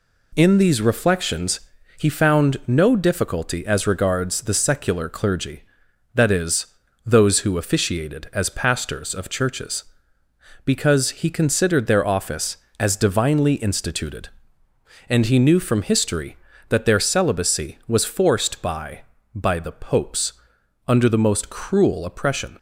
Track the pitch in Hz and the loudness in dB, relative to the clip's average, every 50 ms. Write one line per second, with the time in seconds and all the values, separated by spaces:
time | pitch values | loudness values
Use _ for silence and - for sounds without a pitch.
0 | _ _ _ _ _ _ - 151 165 185 196 196 196 180 147 107 107 117 110 - | _ _ _ _ _ _ 2 4 4 6 6 6 4 4 2 4 2 0 0 2
1 | - 175 185 180 - - - 80 87 92 - - - - - _ - _ _ - | 0 0 0 0 -2 -6 -6 -4 -4 -6 -6 -8 -10 -20 -20 _ -20 _ _ -2
2 | - 151 - - 160 151 151 151 147 143 135 - - - 120 143 180 240 262 202 | -2 -2 0 2 2 4 4 4 4 2 0 -2 -2 0 2 4 4 4 2 2
3 | 165 175 - - - - 95 82 82 - - 85 - 107 104 98 - 104 98 85 | 2 0 0 0 -4 -4 -2 -6 -6 -6 -8 -8 -2 0 0 0 2 0 0 2
4 | 98 95 92 90 90 90 - - - - 104 - - - 143 - - - 90 87 | 0 0 0 0 -2 -4 -6 -6 -4 -2 -2 0 0 0 -2 -2 -2 -4 -2 -2
5 | 82 80 - - - 101 92 85 - - 73 - - _ _ _ _ _ _ _ | -4 -8 -6 -2 0 0 0 -2 -4 -10 -12 -18 -20 _ _ _ _ _ _ _
6 | _ _ _ 123 120 107 101 87 82 82 82 - - _ _ _ _ _ _ _ | _ _ _ 2 2 2 2 0 0 -2 -4 -4 -4 _ _ _ _ _ _ _
7 | _ 113 117 113 104 101 98 - - 107 92 85 85 - - 156 - - 92 82 | _ 4 6 6 6 6 4 2 0 -2 -2 -2 -2 -2 -2 -2 -2 -4 -4 -6
8 | 78 76 73 73 - - - 101 92 - - - - 127 127 - - - - 67 | -8 -10 -12 -14 -16 -8 -4 -4 -4 -4 -4 -2 -2 -2 -2 -2 -4 -10 -10 -10
9 | 73 - - 92 92 - - - 131 131 - - - - - - - - _ _ | -10 -10 -10 -10 -8 -10 -6 -4 -4 -4 -4 -8 -10 -8 -10 -10 -10 -14 _ _
10 | _ _ _ _ _ _ _ _ _ - - - _ - 131 - - 151 147 139 | _ _ _ _ _ _ _ _ _ -20 -20 -6 _ -2 -2 2 2 2 4 4
11 | 131 - - - - 160 - - 165 143 - - 185 185 175 143 110 113 110 101 | 2 -2 -6 -4 -6 -4 0 0 0 0 2 0 0 2 2 0 2 2 2 2
12 | - 101 98 98 - - 78 78 - - - _ _ _ _ - - 104 92 - | 2 2 -2 -2 -2 -6 -8 -6 -6 -8 -8 _ _ _ _ -2 -2 -2 0 2
13 | 113 101 92 110 117 139 151 147 143 147 143 - 110 101 95 - - 87 78 - | 0 2 2 2 2 2 2 2 2 2 0 0 -2 -4 -4 -2 -6 -6 -6 -6
14 | 82 76 - - - - - - _ _ _ _ _ _ _ _ _ _ - - | -8 -8 -10 -12 -16 -18 -20 -20 _ _ _ _ _ _ _ _ _ _ -20 -20
15 | _ - 120 120 113 110 131 127 123 147 170 180 180 - 120 107 98 - - - | _ 0 0 2 2 4 4 4 6 4 4 2 2 0 -2 -2 0 0 -2 -2
16 | - - 90 80 71 65 - - - _ - - - _ - 110 - 117 107 101 | -2 -4 -6 -8 -8 -10 -16 -20 -20 _ -20 -20 -4 _ -2 0 4 2 2 2
17 | - - - 185 190 147 98 82 87 - - - 78 71 - _ _ - 113 107 | 2 0 0 0 0 0 -2 -2 -2 -2 -2 -2 -6 -10 -14 _ _ 0 0 0
18 | - - - - 190 170 123 101 - - - - - 90 82 78 78 73 - - | 0 0 -2 2 2 2 2 2 -2 -6 -6 -6 -6 -6 -6 -6 -8 -12 -14 -18
19 | - _ _ _ _ _ _ 104 90 98 90 85 82 85 - - - - - 107 | -20 _ _ _ _ _ _ -4 -2 0 0 0 -4 -10 -12 -12 -6 0 0 0
20 | 76 - - - - - - _ _ _ _ _ _ _ _ _ _ - 123 123 | 0 -2 -6 -6 -6 -6 -8 _ _ _ _ _ _ _ _ _ _ 0 2 4
21 | 117 120 110 110 110 107 101 - - - - - - - - 202 190 113 80 87 | 4 4 4 4 2 2 0 -2 -6 -10 -12 -14 -8 -2 2 2 2 2 2 -2
22 | 85 87 - - - 143 139 - - 67 - - | -8 -10 -10 -4 -4 -4 -4 -4 -8 -10 -14 -20